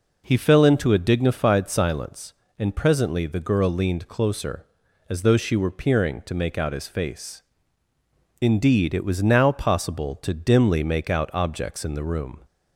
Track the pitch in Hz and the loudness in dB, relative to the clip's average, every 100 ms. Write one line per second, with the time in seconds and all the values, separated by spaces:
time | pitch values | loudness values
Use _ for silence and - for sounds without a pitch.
0 | _ _ - 131 - 151 147 143 127 101 | _ _ -2 0 4 6 6 4 2 2
1 | 92 120 127 - 120 101 95 - 87 76 | 2 2 2 0 2 2 0 -2 0 -2
2 | 57 - - _ _ - 104 - 156 143 | -8 -14 -20 _ _ -6 -4 0 0 0
3 | 98 85 82 85 78 101 95 87 95 87 | 0 -2 -4 -6 -2 0 2 0 -2 -2
4 | - - 110 101 73 - _ _ _ _ | -6 -4 -2 -2 -8 -10 _ _ _ _
5 | _ 90 110 113 - 107 92 - 139 123 | _ 0 4 4 2 0 -2 -2 0 2
6 | 85 69 - 87 85 87 78 69 - - | 0 -4 -8 -4 -4 -4 -6 -6 -8 -6
7 | 80 57 - - _ _ _ _ _ _ | -6 -8 -16 -18 _ _ _ _ _ _
8 | _ _ _ _ 117 107 139 120 85 92 | _ _ _ _ 0 2 2 2 0 -2
9 | 95 90 104 120 139 139 - 87 - 80 | -4 -2 2 4 2 0 -2 -2 -2 -6
10 | 73 69 - 82 82 123 117 82 76 80 | -8 -6 -8 -4 2 4 4 2 0 -2
11 | 78 85 76 87 87 76 53 - 82 73 | -2 -4 -2 -4 -4 -4 -10 -8 -8 -6
12 | 76 82 65 - _ _ _ | -4 -4 -6 -14 _ _ _